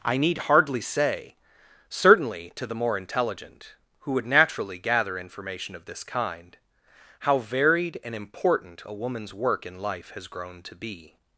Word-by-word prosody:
"I 120 +1 0
need 160 +4 +1
hardly 140 -4 +4
say, - - -2 0.5
certainly 85 +1 +5
to 130 - -6
the 115 -2 -8
more 120 -2 -1
intelligent, 95 -2 -6 0.2
who 135 - -6
would 130 -3 -1
naturally 135 - +4
gather 115 -2 0
information 95 0 -9
of - - -16
this - - -10
kind, 85 +1 -6 0.6
how 140 -1 +3
varied 150 +8 +1
and 115 -1 -8
important 100 -4 -2
a 105 - -12
woman's 110 -3 -7
work 125 +6 -2
in 90 +1 -13
life 95 -3 -7
has - - -12
grown 90 0 -12
to - - -14
be. 90 -5 -12
110 Hz, 160 wpm, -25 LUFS, 90-130 Hz, 0.6 s, certainly